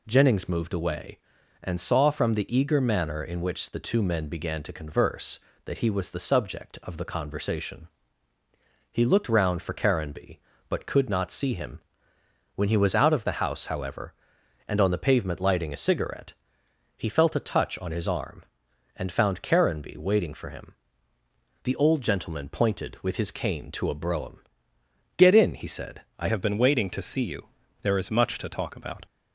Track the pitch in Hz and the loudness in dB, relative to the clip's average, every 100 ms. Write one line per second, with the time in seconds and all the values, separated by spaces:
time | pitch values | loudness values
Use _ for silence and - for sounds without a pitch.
0 | - 120 143 101 - 85 82 87 85 76 | 4 6 6 4 0 -2 -2 -2 -2 -4
1 | - - _ _ _ _ - 90 - 123 | -8 -18 _ _ _ _ -6 -4 2 4
2 | 147 - 117 107 98 123 143 147 127 101 | 4 2 0 2 2 0 2 2 2 2
3 | 78 76 76 87 87 85 - - - 117 | 0 -4 -4 -2 -2 -2 -6 -6 -2 0
4 | 95 82 78 82 82 78 76 - 78 117 | 2 0 -2 -4 -4 -4 -6 -10 -4 0
5 | 107 - - - _ _ - 87 113 101 | 0 0 -8 -8 _ _ -10 -2 0 0
6 | 92 - - 135 104 - - - - 80 | -2 -4 2 0 0 -10 -12 -14 -12 -8
7 | 80 85 76 76 - 82 - - 78 _ | -6 -6 -6 -6 -4 -4 -6 -12 -16 _
8 | _ _ _ _ _ _ _ _ _ - | _ _ _ _ _ _ _ _ _ 0
9 | 120 196 202 110 92 87 - - 107 85 | 2 2 4 2 4 0 -4 0 2 2
10 | 76 71 - 80 _ _ _ 90 - 139 | -2 -8 -14 -20 _ _ _ -6 0 0
11 | 123 95 92 - 135 92 67 73 _ _ | 2 -2 -2 -2 -2 -4 -6 -12 _ _
12 | _ _ _ _ _ - 101 107 98 107 | _ _ _ _ _ -2 2 4 4 4
13 | 143 147 - - 82 71 - 78 67 - | 4 2 -2 -2 -4 -4 -4 -4 -6 -8
14 | - _ _ _ _ _ - 101 95 87 | -14 _ _ _ _ _ -4 2 4 2
15 | - 131 98 87 95 92 78 73 - 160 | 2 2 2 0 2 2 -2 -2 0 0
16 | - - - - _ _ _ _ _ _ | -2 -6 -14 -20 _ _ _ _ _ _
17 | 110 - 160 147 - 160 - - 90 85 | -2 2 4 2 0 -2 -2 -4 -4 -2
18 | 87 85 - - - _ _ _ _ - | -2 -2 -4 -14 -20 _ _ _ _ -6
19 | 95 - 104 90 - 175 139 78 76 - | -2 2 2 0 2 4 4 0 -8 -6
20 | 82 104 82 - 80 71 - _ _ _ | 0 0 0 -6 -10 -10 -14 _ _ _
21 | _ _ _ _ _ _ - 127 147 160 | _ _ _ _ _ _ -4 2 4 4
22 | 107 101 - 76 71 - 117 - 67 - | 2 0 -2 -6 -8 2 2 2 -6 -4
23 | 95 - 104 - 113 78 64 - 82 73 | -4 -2 -4 -2 -4 -4 -6 -4 -2 -2
24 | 82 82 62 - _ _ _ _ _ _ | -2 -2 -4 -14 _ _ _ _ _ _
25 | _ - 180 208 123 - 85 - - - | _ 6 8 8 4 0 -4 -4 -6 -12
26 | _ - 87 107 101 104 127 139 95 - | _ -6 -2 0 0 4 4 4 0 -2
27 | - 139 107 76 - _ _ _ 101 98 | -4 -2 -4 -6 -12 _ _ _ 0 0
28 | 92 110 120 - - - 85 - 76 78 | 0 2 2 0 -6 -6 -6 -8 -12 -12
29 | - _ _ | -16 _ _